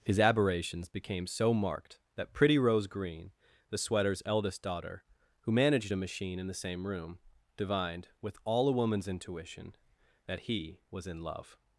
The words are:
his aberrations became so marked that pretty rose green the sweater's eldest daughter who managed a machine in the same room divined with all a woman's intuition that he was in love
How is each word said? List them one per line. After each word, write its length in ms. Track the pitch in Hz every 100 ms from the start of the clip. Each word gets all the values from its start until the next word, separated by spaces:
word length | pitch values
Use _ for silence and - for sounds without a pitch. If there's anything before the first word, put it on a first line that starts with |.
his 160 | - 101
aberrations 680 | 107 110 98 87 85 87 85
became 380 | 98 - 95 90
so 260 | - 113
marked 460 | 113 95 76 - - _
that 180 | - -
pretty 240 | - 147 151
rose 300 | 123 110 98
green 440 | 101 92 82 92 _ _ _ _
the 80 | 104
sweater's 460 | - 107 101 95
eldest 360 | - 107 101 -
daughter 420 | 98 87 85 92 _ _ _ _
who 100 | -
managed 420 | 113 143 139 101
a 60 | 95
machine 420 | 95 - 95 92
in 80 | 92
the 60 |
same 340 | 92 95 90 95
room 320 | 95 82 87 - _ _ -
divined 500 | 98 98 87 87 - _
with 160 | 104 - 110
all 220 | 117 139
a 60 |
woman's 340 | 123 113 104 95
intuition 680 | 92 - 85 - - 90 - _ _ _ _ -
that 160 | 92
he 380 | - 110 80 92 _
was 160 | 95 90
in 160 | 82
love 380 | 82 80 - - _